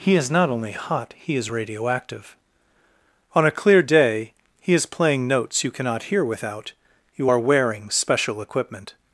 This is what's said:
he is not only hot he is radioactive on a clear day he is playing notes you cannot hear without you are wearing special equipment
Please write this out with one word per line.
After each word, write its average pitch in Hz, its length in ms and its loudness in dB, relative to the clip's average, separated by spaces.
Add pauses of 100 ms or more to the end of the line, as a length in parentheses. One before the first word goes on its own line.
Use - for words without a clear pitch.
he 190 120 4
is 139 160 0
not 170 180 2
only 113 220 -4
hot 127 440 -6
he - 200 -6
is 113 160 -4
radioactive 113 880 -6 (960)
on 160 100 4
a 151 60 4
clear 190 320 4
day 123 520 2 (240)
he 180 160 2
is 160 100 0
playing 143 420 0
notes 127 360 -2
you 131 80 -4
cannot 117 320 -4 (100)
hear 196 100 0
without 110 500 -6 (420)
you 131 160 0
are 123 100 4
wearing 117 520 0
special 113 520 -2
equipment 104 520 -8 (180)